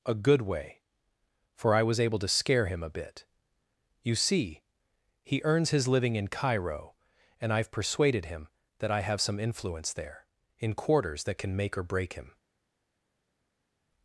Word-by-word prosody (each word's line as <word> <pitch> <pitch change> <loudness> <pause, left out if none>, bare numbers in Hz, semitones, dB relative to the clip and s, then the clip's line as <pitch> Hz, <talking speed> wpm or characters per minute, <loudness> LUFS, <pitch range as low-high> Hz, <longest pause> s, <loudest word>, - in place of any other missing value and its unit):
"A 120 - 0
good 140 +6 +5
way, 100 -3 -6 0.7
for 110 -2 +3
I 110 - +6
was 115 +1 +1
able 115 -2 +2
to 100 - -4
scare 125 +4 +4
him 95 -3 -5
a 80 - -7
bit. - - -11 0.8
You 115 - 0
see, 145 - +1 0.6
he 135 - -2
earns 155 0 +3
his 140 -4 +2
living 125 -3 +3
in 100 -2 -2
Cairo, 95 - -3 0.4
and 115 -1 -1
I've 110 +1 0
persuaded 110 - +1
him 80 -3 -11 0.3
that 110 - -2
I 105 0 +1
have 105 0 -1
some 100 -2 +1
influence 95 -8 -4
there, - - -11 0.3
in 110 -2 -3
quarters 115 - +1
that 100 - -4
can 95 -2 -5
make 100 0 -2
or 95 - -3
break 90 0 -3
him. - - -15
110 Hz, 160 wpm, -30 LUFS, 95-125 Hz, 0.8 s, I